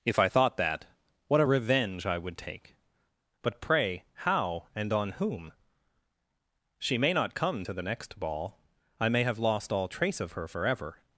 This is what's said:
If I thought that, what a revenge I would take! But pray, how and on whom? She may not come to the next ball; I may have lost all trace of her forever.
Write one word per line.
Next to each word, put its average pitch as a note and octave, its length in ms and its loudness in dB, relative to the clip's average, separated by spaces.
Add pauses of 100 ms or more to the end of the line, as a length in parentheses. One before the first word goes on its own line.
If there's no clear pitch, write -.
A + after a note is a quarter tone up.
If A#2 140 2
I F#2+ 120 6
thought C3 280 4
that, D#2+ 300 -2 (400)
what D3+ 140 6
a D3+ 40 6
revenge A#2+ 640 2
I F2 120 0
would E2+ 180 -8
take! - 380 -14 (680)
But - 180 -4
pray, A2 440 0 (100)
how G2+ 600 -2
and G#2+ 160 -2
on G#2 200 0
whom? G2 400 -6 (1300)
She - 200 -2
may D3 160 2
not B2 200 0
come D#3 300 -2
to F2+ 120 -6
the F2+ 80 -4
next - 360 -6
ball; D#2+ 420 -6 (400)
I A2+ 80 2
may A#2+ 160 2
have A#2+ 140 -2
lost A2 340 0
all F#2+ 160 0
trace - 320 -4
of F2 120 -6
her E2 160 -8
forever. F2 500 -4 (200)